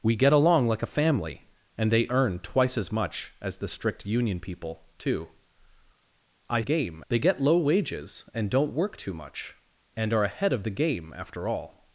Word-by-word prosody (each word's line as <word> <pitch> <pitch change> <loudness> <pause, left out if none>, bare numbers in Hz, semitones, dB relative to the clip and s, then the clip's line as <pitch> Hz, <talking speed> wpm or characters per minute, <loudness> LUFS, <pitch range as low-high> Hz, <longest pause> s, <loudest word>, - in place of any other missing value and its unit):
We 115 +1 +3
get 135 +6 +6
along 150 -3 +6
like 115 -1 0
a - - -2
family, 140 - 0 0.3
and 110 -1 +1
they 115 0 +4
earn 125 -8 +2
twice 130 +5 +1
as 100 -6 -1
much 110 -4 -3
as - - -5
the - - -5
strict - - -2
union 110 -3 0
people, 80 -3 -10
too." - - -3 1.2
"I 120 -1 +2
game. 115 - -1
They 120 - +2
get 175 +4 +2
low 150 +5 +5
wages 175 +5 0
and 110 -4 -2
don't 140 +3 +2
work 190 +7 -1
too 95 - -6
much 75 -3 -10 0.4
and 110 0 -1
are 110 -2 +4
ahead 195 - 0
of 115 - 0
the 110 - -3
game, 110 - -2
after - - -8
all. - - -6
115 Hz, 185 wpm, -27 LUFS, 100-145 Hz, 1.2 s, get